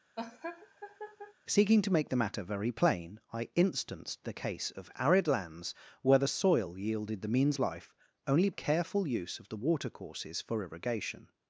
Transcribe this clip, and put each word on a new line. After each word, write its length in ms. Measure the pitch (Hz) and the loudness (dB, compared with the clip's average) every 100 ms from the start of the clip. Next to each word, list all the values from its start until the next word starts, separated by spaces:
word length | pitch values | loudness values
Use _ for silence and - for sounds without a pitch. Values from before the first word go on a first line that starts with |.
| _ - 233 - 339 349 427 _ 415 - 427 - 415 _ - | _ -12 -12 -10 -12 -12 -20 _ -20 -14 -16 -14 -20 _ 0
Seeking 320 | - 202 220 | 2 4 4
to 80 | 196 | 4
make 180 | 170 147 | 0 2
the 80 | 127 | 0
matter 260 | 104 - | 0 -4
very 300 | 92 101 110 | -4 -2 -2
plain, 480 | - 170 92 85 107 _ | 2 2 2 -4 -14 _
I 180 | 117 120 | -8 -2
instanced 680 | - 185 131 - 85 - - | 2 2 0 -8 -10 -10 -10
the 100 | - | -10
case 380 | - 113 85 - | -6 -6 -6 -8
of 180 | - 92 - | -10 -14 -2
arid 300 | 127 185 160 | 4 4 4
lands 480 | 120 85 80 175 - - - | 0 -2 -8 -10 -12 -20 -2
where 160 | 127 135 | 4 6
the 100 | 135 | 4
soil 480 | - 190 147 87 | 2 4 4 2
yielded 460 | 92 104 110 107 107 | -2 -2 -2 -2 -4
the 140 | 104 | 0
means 240 | 123 143 139 | 4 4 2
life 360 | 107 85 - _ _ _ - | -2 -2 -14 _ _ _ 0
only 240 | 143 196 | 2 2
careful 560 | - - 160 180 202 175 | -2 0 0 0 -2 0
use 320 | 113 90 - | -2 -2 -10
of 80 | 101 | -10
the 80 | |
watercourses 840 | 107 127 160 123 - 85 78 78 82 | -2 0 0 -2 -8 -12 -10 -8 -10
for 200 | - 113 | -4 -4
irrigation. 680 | 90 82 120 117 - - 110 _ | -2 -4 -2 -2 -4 -10 -18 _